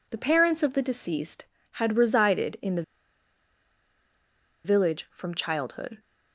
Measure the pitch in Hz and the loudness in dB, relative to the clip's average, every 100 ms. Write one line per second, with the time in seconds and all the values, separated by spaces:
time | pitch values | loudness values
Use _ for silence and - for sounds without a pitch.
0 | _ 220 262 330 339 330 285 277 269 240 | _ -6 2 4 4 4 0 0 -2 -4
1 | - 160 160 - - _ _ - 226 214 | -4 -4 -6 -10 -12 _ _ -4 0 2
2 | 240 226 208 175 120 - 202 175 160 _ | 4 4 4 2 -2 -4 -4 -4 -4 _
3 | _ _ _ _ _ _ _ _ _ _ | _ _ _ _ _ _ _ _ _ _
4 | _ _ _ _ _ _ 170 202 180 160 | _ _ _ _ _ _ 0 2 2 -2
5 | - - 175 170 - 156 135 - - 214 | -10 -10 -6 -6 -4 -4 -4 -8 -12 -14
6 | _ _ _ | _ _ _